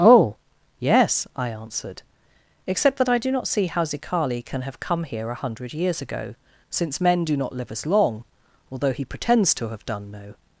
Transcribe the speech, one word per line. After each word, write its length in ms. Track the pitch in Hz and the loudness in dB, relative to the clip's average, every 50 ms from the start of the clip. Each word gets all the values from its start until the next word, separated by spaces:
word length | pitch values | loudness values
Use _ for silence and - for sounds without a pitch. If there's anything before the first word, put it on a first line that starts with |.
| 175 | 10
"Oh! 320 | 214 247 226 139 107 104 _ _ _ _ _ _ _ _ _ | 10 10 10 8 4 -2 _ _ _ _ _ _ _ _ _
yes," 480 | 120 131 180 254 214 - - - - - _ | 0 4 4 4 4 4 0 -4 -4 -6 _
I 140 | - 127 120 | -6 -4 -4
answered, 520 | 110 107 110 107 - - - 104 90 - - _ _ _ _ _ _ _ _ _ _ _ _ | -4 -8 -10 -10 -10 -8 -8 -8 -12 -12 -18 _ _ _ _ _ _ _ _ _ _ _ _
"except 320 | - 190 - - 277 269 | -4 -2 2 2 2 2
that 120 | - 254 254 | 2 0 0
I 100 | 247 240 | 0 0
do 120 | - 262 | 0 -2
not 160 | 262 262 - | -2 -2 -2
see 200 | - - 214 190 | -2 -2 0 -2
how 160 | 165 - 175 165 | 0 0 -2 -2
Zikali 600 | 151 - 139 - - - 170 156 131 123 120 - | -2 -4 -8 -6 -4 -2 0 0 0 -2 -4 -6
can 180 | - - 131 123 | -6 -6 -6 -6
have 160 | 139 - - | -6 -10 -10
come 240 | - - 175 165 165 | -4 -4 -2 -2 -2
here 260 | - - 110 110 113 | -4 -6 -6 -4 -6
a 80 | 120 | -6
hundred 360 | - - 123 113 - 127 120 - | -4 -4 -6 -6 -6 -10 -8 -4
years 280 | 151 175 185 165 - | -2 -2 -2 -2 -2
ago, 320 | 139 - 117 113 113 110 110 _ _ _ _ _ _ _ | -6 -6 -6 -6 -6 -8 -10 _ _ _ _ _ _ _
since 280 | - - 175 160 139 - | -4 -4 -2 -2 -2 2
men 240 | 180 180 180 175 170 | 2 2 4 2 2
do 140 | 156 151 | 0 0
not 160 | 139 135 - - | 0 0 -4 -4
live 180 | 127 123 - | -8 -8 -6
as 140 | 113 - - | -8 -6 -2
long, 380 | 151 190 214 190 127 110 107 - _ _ _ _ _ _ _ _ _ | 2 4 4 4 2 0 -6 -12 _ _ _ _ _ _ _ _ _
although 220 | 135 127 143 139 123 | -6 -2 0 0 0
he 120 | - - | -2 -6
pretends 480 | _ - - - - 240 233 202 - - | _ -8 -6 2 4 4 4 4 4 2
to 160 | - 117 110 | 0 -2 -6
have 160 | 113 104 _ | -6 -8 _
done 240 | - 110 101 101 101 | -6 -6 -6 -6 -12
no." 240 | 101 101 101 104 - _ _ _ _ _ | -14 -14 -14 -16 -18 _ _ _ _ _